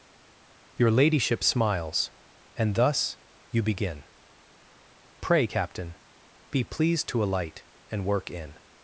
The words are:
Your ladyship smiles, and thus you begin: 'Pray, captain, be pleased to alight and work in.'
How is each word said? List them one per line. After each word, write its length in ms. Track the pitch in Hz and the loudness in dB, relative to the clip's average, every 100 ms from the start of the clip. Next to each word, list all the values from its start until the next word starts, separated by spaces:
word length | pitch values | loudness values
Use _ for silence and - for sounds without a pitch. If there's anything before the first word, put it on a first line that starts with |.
| _ - - - - - - - | _ -20 -20 -20 -20 -20 -20 2
Your 120 | 117 | 4
ladyship 500 | 113 151 147 - 113 | 6 4 4 0 0
smiles, 680 | - 123 110 92 80 - - - - - - - | 0 0 0 0 -4 -6 -6 -10 -20 -20 -16 -2
and 200 | 110 104 | 0 4
thus 420 | 131 143 - - - - - | 2 2 -6 -10 -20 -20 -4
you 140 | 117 | -2
begin: 400 | 107 98 98 76 - - - - - - - - - - - - | 0 -2 -4 -4 -14 -20 -20 -20 -20 -20 -20 -20 -20 -20 -20 -14
'Pray, 280 | - 170 | 0 2
captain, 500 | 117 107 87 - 87 82 - - - - - | 2 -2 -4 -6 -10 -12 -20 -20 -20 -20 -4
be 140 | 135 | -4
pleased 420 | 117 - 160 170 - | -2 0 0 0 -2
to 140 | 120 | -2
alight 400 | 101 95 85 - - - - | 0 0 -4 -10 -20 -20 -8
and 160 | 104 | -4
work 240 | 95 101 - | 0 -2 -2
in.' 300 | 85 76 - - - | -10 -10 -14 -20 -20